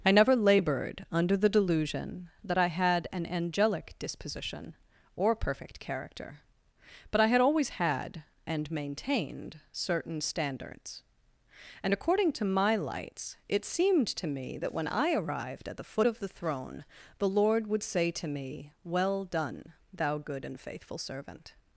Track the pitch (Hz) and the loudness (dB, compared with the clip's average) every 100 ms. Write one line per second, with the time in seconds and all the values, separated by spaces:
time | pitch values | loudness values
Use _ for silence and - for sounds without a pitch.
0 | 190 196 214 254 202 202 160 131 - - | 8 8 8 6 6 6 4 -2 -4 -8
1 | - 165 175 196 208 208 190 160 151 135 | -4 0 2 4 4 4 4 2 0 -4
2 | 143 180 175 _ 185 180 175 160 180 175 | -6 -10 -14 _ -2 2 2 2 2 2
3 | - 185 170 175 170 175 220 170 - - | 0 -6 -4 -2 -2 2 2 2 -6 -10
4 | 160 - 143 - - 156 - - _ _ | -10 -8 -10 -8 -8 -8 -12 -16 _ _
5 | _ - 202 226 - 139 - - - 135 | _ 0 0 2 -2 -4 -10 -12 -8 -6
6 | - - - 147 _ _ _ _ - - | -8 -12 -14 -16 _ _ _ _ -20 -20
7 | - 220 220 247 254 311 269 - 170 131 | -2 2 4 6 4 4 0 0 0 0
8 | - 160 - _ - 156 151 156 143 143 | -4 -12 -16 _ -4 -4 -2 -4 -4 -6
9 | - 269 147 127 - 156 _ - - 170 | -2 -2 -2 -8 -12 -14 _ -8 -2 -2
10 | - 160 - - 147 131 - - - - | -2 -4 -4 -2 -4 -4 -10 -12 -16 -16
11 | _ _ _ _ _ - - - 190 196 | _ _ _ _ _ -20 -20 -6 -2 0
12 | - 392 359 - 202 190 202 220 135 90 | 2 4 4 2 0 2 4 2 0 -6
13 | - - - - - 202 - - 381 359 | -8 -12 -14 -14 -2 -2 -2 2 4 4
14 | 226 - 170 139 131 - 165 165 156 185 | 2 -2 -4 -4 -6 -4 -4 -2 -2 0
15 | 311 277 160 139 123 135 - - - - | 2 0 0 -4 -6 -8 -10 -10 -6 2
16 | 233 226 196 - 170 135 - 67 - - | 2 2 -10 -4 -4 -2 -6 -12 -14 -20
17 | - - 196 202 208 226 214 214 - 185 | -20 -2 0 4 4 2 0 -4 0 0
18 | 170 165 160 143 135 - 147 _ 175 175 | 0 -2 -6 -4 -6 -10 -14 _ -4 0
19 | 190 196 190 165 151 - - - _ 180 | 0 -2 -2 -4 -4 -6 -14 -20 _ -2
20 | 151 151 147 135 135 131 - - - 131 | 0 0 -4 -6 -6 -10 -10 -12 -10 -10
21 | - 135 135 87 - - _ | -8 -10 -10 -16 -18 -20 _